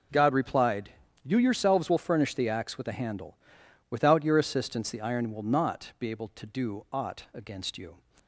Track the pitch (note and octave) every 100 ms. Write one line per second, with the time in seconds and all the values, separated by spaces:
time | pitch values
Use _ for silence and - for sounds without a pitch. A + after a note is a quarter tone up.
0 | _ C#3+ D3 C3 B2+ C#3 A#2+ G2+ G2+ -
1 | _ _ C3 A3 B3+ A#3+ G3+ F#3+ D#3+ E3+
2 | - E3 C#3+ - A#2 A2 G#2+ - A#2+ G#2+
3 | A#2+ G2+ D#2+ _ _ - - _ _ A#2
4 | D3 D#3+ D3+ D#3 D3+ C3+ - A#2 G#2+ A2
5 | A2 B2 A#2 G#2+ G#2+ C#3+ D3+ F#2 - _
6 | A#2 A2 A2 - G#2+ C3 A#2+ G2+ - C3+
7 | G#2+ - - - G2+ G2 - - F2 D#2+
8 | _ _